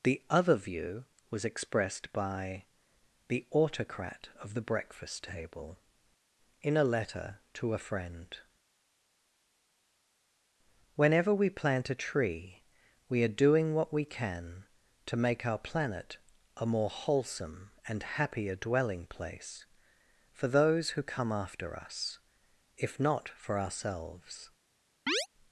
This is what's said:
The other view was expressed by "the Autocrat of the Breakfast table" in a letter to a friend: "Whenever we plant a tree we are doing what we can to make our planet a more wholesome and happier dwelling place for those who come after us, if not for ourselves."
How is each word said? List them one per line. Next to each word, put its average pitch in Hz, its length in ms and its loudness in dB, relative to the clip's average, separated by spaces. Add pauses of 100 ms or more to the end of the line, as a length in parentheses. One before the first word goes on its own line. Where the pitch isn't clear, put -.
The 135 260 2
other 175 260 6
view 92 500 -6 (240)
was 110 160 -4
expressed - 640 -2
by 95 540 -4 (640)
"the 123 240 -2
Autocrat 135 800 0 (100)
of 104 160 -12
the 117 60 -2
Breakfast - 640 -6
table" 82 520 -10 (840)
in 147 160 0
a 143 160 6
letter 101 480 -2 (140)
to 113 220 0
a 98 80 -6
friend: 87 520 -6 (2500)
"Whenever 165 400 6
we 196 160 2
plant 135 400 0
a 127 100 -2
tree 92 640 -2 (460)
we 120 140 4
are 110 120 2
doing 156 400 6
what 156 180 0
we 151 100 2
can 90 640 -6 (400)
to - 100 -4
make 120 300 2
our 113 140 0
planet 127 580 -4 (400)
a - 80 -2
more 110 240 2
wholesome 101 800 -2 (180)
and 107 140 -2
happier 107 540 -2
dwelling 113 500 0
place - 640 -12 (640)
for - 140 -2
those 156 440 4
who 143 120 -2
come 117 280 -2
after 95 440 -4
us, - 420 -10 (580)
if - 240 -4
not 143 380 2
for 101 220 -2
ourselves." 90 880 -6 (1040)